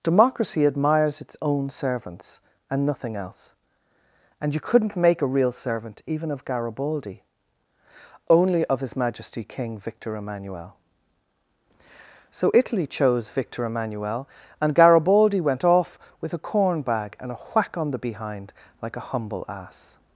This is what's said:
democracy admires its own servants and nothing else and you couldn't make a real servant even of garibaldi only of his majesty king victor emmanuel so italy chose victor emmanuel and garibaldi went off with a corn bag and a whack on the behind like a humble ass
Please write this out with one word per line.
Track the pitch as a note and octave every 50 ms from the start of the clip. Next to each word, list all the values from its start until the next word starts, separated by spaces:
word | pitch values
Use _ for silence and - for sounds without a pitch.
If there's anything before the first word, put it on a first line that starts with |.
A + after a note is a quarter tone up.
| -
democracy | E3+ E3+ G3 A3+ C4 B3+ - G#3+ - - D#3 D3
admires | C#3+ C3+ C#3 C#3 D3 D#3 D#3 D#3 D3+ C#3+ -
its | C3 - - - -
own | D3 C#3+ C#3+ C#3 C#3
servants | - - - C3 B2+ A#2+ - F#2 F2 - - - - - _ _ _ _ _ _
and | C#3+ C3+ C#3+
nothing | C#3+ C#3+ - - A#2 A2
else | G2+ F#2 F#2 - - - - _ _ _ _ _ _ _ _ _ _ _ _ _ _ _ _ _ _
and | D#3 D3
you | C#3+ D#3
couldn't | - - - A#3+ G#3+ G#3 -
make | F3+ E3+ E3+ F3 -
a | D3
real | B2+ C3 C#3 C3 B2
servant | A#2+ - - B2+ A2+ A2+ A2+ A2+ G#2+ - _
even | - D#3 D3+ D#3+ D#3
of | D3 C3+ -
garibaldi | - B2+ A#2+ A#2 A#2 A2+ B2 C#3 D3 D#3 D3 A#2+ G#2 F#2 - _ _ _ _ _ _ _ _ _ _ _ _ _ _ - - - - - - _
only | _ E3 E3+ F3+ F#3+ F3+ E3+ D#3+
of | - C#3 B2
his | C3+ A#2+ -
majesty | C3+ B2 A#2+ A2+ - - - - A#2+ G#2+
king | - - - B2 A2+ A2+
victor | G#2 - A2+ - _ - A2+ A2
emmanuel | G#2+ G2+ G#2 G#2 G2+ G2 G2 F#2+ F2 E2 F#2+ - _ _ _ _ _ _ _ _ _ _ _ _ _ _ _ _ _ _ _ _ _ _ - - - - - - - _ _
so | - - - - -
italy | A#3+ B3+ - B3+ G3 D#3
chose | - - - D3 C3 B2 A#2+ A2 -
victor | - C3+ B2 _ - - A#2+
emmanuel | A2+ A2+ A#2 A2+ A2 G#2+ G#2 G#2 G#2 A2 B2 C#3 _ - - - - - _
and | D#3 D#3 C#3+
garibaldi | E3+ E3 E3+ E3+ E3 D3+ F3 G3 G#3 G#3+ G#3 G3 F#3+
went | D#3+ D3 C3 C3 -
off | F3 F3 F3+ E3+ - - - - - _ _
with | - D#3+ -
a | D#3+
corn | - - - G#3 G3 F#3 F3 D#3
bag | C3 C3 A#2 A2 G#2 G2+ - -
and | B2+ B2
a | B2 -
whack | - - - - - - -
on | F3 D#3 D3
the | C3 A#2
behind | - A#2+ G#2+ G2+ A2 G#2+ G#2 G2+ G2 G2+ _ - - - _ _
like | - A#2 -
a | - -
humble | - - A#2+ A2+ G#2+ G#2+ F#2 -
ass | - G2+ G2 F#2 - - - - - - _ _ _ _